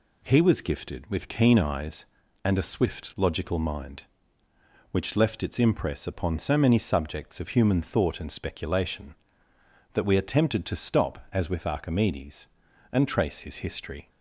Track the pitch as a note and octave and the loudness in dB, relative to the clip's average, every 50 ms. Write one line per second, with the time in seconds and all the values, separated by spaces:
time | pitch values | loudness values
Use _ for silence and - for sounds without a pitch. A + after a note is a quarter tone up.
0 | _ _ _ _ _ - B2 D3 E3+ F#3+ C#3+ - - - D2+ - - - C#2 B1+ | _ _ _ _ _ 4 4 6 6 6 4 2 0 -4 -4 -4 -4 -10 -10 -12
1 | D2+ - G2+ - - - - - A2+ A#2+ A#2+ G#2+ D#2+ D2 C#2+ C#2 D2+ D#2+ - - | -8 -6 -6 -6 -6 -6 0 4 6 6 8 6 6 2 -2 -4 -6 -8 -10 -10
2 | - _ _ _ _ _ _ _ _ G2 F#2+ F#2+ F#2 - - - B2+ G#2+ - - | -14 _ _ _ _ _ _ _ _ 0 2 2 0 -2 0 0 0 0 0 -8
3 | - - - - F#2+ F2+ D#2+ - E2+ - F2 E2 D#2+ D#2 D2 D2 C#2 C#2 C#2+ C#2+ | -12 -12 -4 0 0 0 0 0 -4 -2 -2 -2 -2 -2 -4 -6 -8 -10 -14 -16
4 | - _ _ _ _ _ _ _ _ _ _ _ _ _ _ _ _ _ - F2+ | -20 _ _ _ _ _ _ _ _ _ _ _ _ _ _ _ _ _ -4 -2
5 | - - - G#2 A2 A2 - - G2 E2+ - - A#2+ A2+ G#2+ - - D2+ C#2+ - | -2 0 2 2 2 2 2 -4 -6 -4 0 2 2 2 2 2 -4 -4 -4 -4
6 | - - E2 - - E2+ E2 D2+ - - C#3+ D3 D3 B2+ A#2+ A2 - - - F2 | -8 -8 -6 -2 -2 -2 -2 -2 0 0 2 4 6 6 4 4 4 2 0 0
7 | D#2+ D#2+ - D2+ D2 _ - - F2 - - A#2+ A2+ G#2+ G2 F2 D#2 - - G2+ | 0 -2 -8 -10 -10 _ -10 -10 -10 0 2 4 4 6 4 2 0 0 0 2
8 | G2 E2 D#2 - E2 D2+ - - - D#2 - - - D2+ F2+ F#2+ F#2 - - - | 2 2 0 -4 -8 -8 -8 -6 -6 -8 -8 -6 -4 -2 0 0 0 -2 -6 -12
9 | - - - _ _ _ _ _ _ _ _ _ _ _ _ _ _ _ _ A2 | -14 -18 -20 _ _ _ _ _ _ _ _ _ _ _ _ _ _ _ _ -2
10 | - G2+ G2 G2 F#2+ - - C#3+ E3 D3+ - G2+ F2 - - - - - - D3+ | 2 4 2 2 2 2 0 0 2 2 0 -4 -2 -4 -6 -4 -6 0 0 0
11 | F#2+ C2 - - - - - F#2+ E2+ D#2+ F2+ E2 - E2 D2+ D2 - - E2 F#2+ | 0 0 -4 -12 -20 -4 -2 -2 -2 -2 -4 -4 -4 -6 -6 -6 -6 -2 0 2
12 | A2 G2+ D2 C2+ C2+ C#2+ - - - _ _ _ _ _ _ _ _ _ - C3 | 2 0 0 -4 -12 -14 -14 -14 -16 _ _ _ _ _ _ _ _ _ 0 0
13 | C#3 - - - E2+ C#2+ - - - - - - - F2+ - - - - C#2+ C#2+ | 0 2 0 0 0 0 -4 -8 -10 -10 -10 -8 -6 -6 -6 -8 -10 -10 -14 -14
14 | - _ _ _ | -14 _ _ _